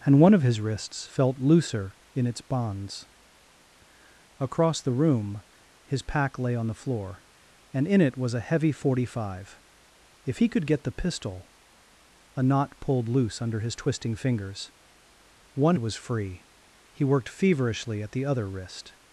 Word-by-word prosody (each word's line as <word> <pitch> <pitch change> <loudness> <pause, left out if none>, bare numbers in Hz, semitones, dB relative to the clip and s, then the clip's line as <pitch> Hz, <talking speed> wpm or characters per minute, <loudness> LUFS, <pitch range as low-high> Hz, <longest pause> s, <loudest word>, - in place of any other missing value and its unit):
And 140 -1 +8
one 175 +6 +11
of 205 - +7
his 120 -4 +3
wrists 110 -2 -5
felt 130 -1 +1
looser 130 - +3 0.2
in 130 -3 +1
its 120 -1 -4
bonds. 105 -7 -5 1.3
Across 160 +3 +1
the 135 - -1
room 115 - +1 0.4
his 135 -3 -3
pack 140 -2 -2
lay 125 -1 -1
on 115 -1 -2
the 110 - -3
floor, 100 -7 -7 0.5
and 135 +2 0
in 200 -1 +6
it 135 -5 +3
was 125 -2 -2
a 125 - -1
heavy 160 +6 +1
forty 130 -2 0
five. 100 -4 -9 0.7
If 130 - -5
he 235 0 +5
could 215 -9 -1
get 155 -2 +1
the 130 - -2
pistol... 105 - -6 0.9
A 130 - -1
knot 135 +2 +2
pulled 125 -5 -1
loose 120 -4 0
under 115 -1 -3
his 115 +1 -4
twisting 120 -5 -3
fingers. 100 -5 -4 0.8
One 155 +6 +5
was 110 -4 -3
free. 100 -7 -6 0.4
He 145 - -2
worked 135 -3 +2
feverishly 120 - 0
at 105 - -11
the 130 +1 -3
other 125 -8 -1
wrist. 95 -2 -12
125 Hz, 160 wpm, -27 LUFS, 110-140 Hz, 1.3 s, one